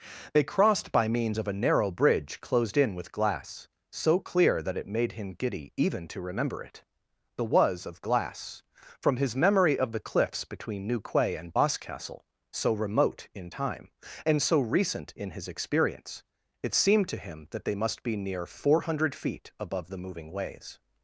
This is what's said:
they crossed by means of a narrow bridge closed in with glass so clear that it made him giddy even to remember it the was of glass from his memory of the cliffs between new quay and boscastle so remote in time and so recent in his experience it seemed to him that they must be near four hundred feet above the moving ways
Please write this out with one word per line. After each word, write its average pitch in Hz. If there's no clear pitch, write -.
they 151
crossed 202
by 113
means 113
of 104
a 98
narrow 117
bridge 92
closed 120
in 120
with 87
glass 104
so 160
clear 147
that 90
it -
made 113
him 98
giddy 90
even 131
to 95
remember 101
it -
the 120
was 113
of 87
glass -
from 131
his 123
memory 175
of 120
the 110
cliffs -
between 101
new 120
quay 110
and 85
boscastle -
so 117
remote 107
in 90
time 117
and 151
so 156
recent 117
in 98
his 90
experience -
it 120
seemed 202
to -
him 78
that 107
they 104
must 110
be 110
near 92
four 151
hundred 156
feet -
above 92
the 92
moving 87
ways -